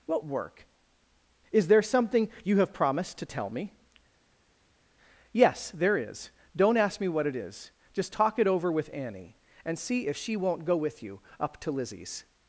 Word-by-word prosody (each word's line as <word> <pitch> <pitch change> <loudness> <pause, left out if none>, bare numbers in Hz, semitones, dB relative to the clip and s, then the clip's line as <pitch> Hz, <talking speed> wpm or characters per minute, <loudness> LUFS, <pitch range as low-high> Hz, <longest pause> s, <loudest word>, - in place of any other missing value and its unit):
"What 160 -1 -2
work? 140 -3 -7 0.8
Is 215 -6 +4
there 215 +2 +9
something 225 0 +2
you 200 0 +3
have 190 - +3
promised 140 +7 0
to - - -7
tell - - -6
me?" - - -8 1.6
"Yes, - - +4
there - - +2
is. - - -7 0.3
Don't 210 +5 +5
ask 210 -1 +2
me 195 - 0
what 155 -3 0
it 145 -3 -2
is. 120 - -10 0.2
Just 195 -2 -4
talk 220 +1 +2
it 220 -4 +5
over 180 -2 +2
with 155 -1 -2
Annie, 100 -11 -10 0.3
and 165 0 -4
see 250 0 -2
if 145 - -2
she 225 -2 -4
won't 180 -4 -2
go 175 +1 +2
with 155 -5 -4
you 100 -3 -12 0.2
up 150 0 -5
to 160 - -5
Lizzie's." 110 - -7
175 Hz, 180 wpm, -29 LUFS, 145-210 Hz, 1.6 s, there